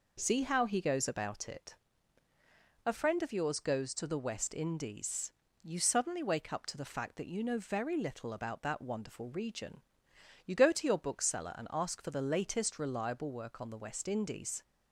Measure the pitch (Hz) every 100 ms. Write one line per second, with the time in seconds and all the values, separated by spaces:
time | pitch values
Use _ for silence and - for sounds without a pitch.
0 | _ - - 247 262 262 233 202 160 135
1 | 135 117 104 104 - - - - _ _
2 | _ _ _ _ _ - _ _ - 226
3 | 302 339 320 202 156 151 - 135 131 -
4 | 156 151 123 110 - - 160 160 127 104
5 | - - - _ _ _ 165 175 - 247
6 | 254 349 254 160 - - - 143 139 -
7 | 117 - - 180 233 240 - 202 262 339
8 | 165 - 117 107 113 110 143 151 127 113
9 | 107 - 120 156 226 - - - _ _
10 | _ - - - - 185 285 330 302 185
11 | 139 - - - 85 - 117 156 175 -
12 | - 143 135 165 196 233 214 - 147 123
13 | 113 123 151 123 113 - 117 110 107 -
14 | - 208 190 - - - _ _ _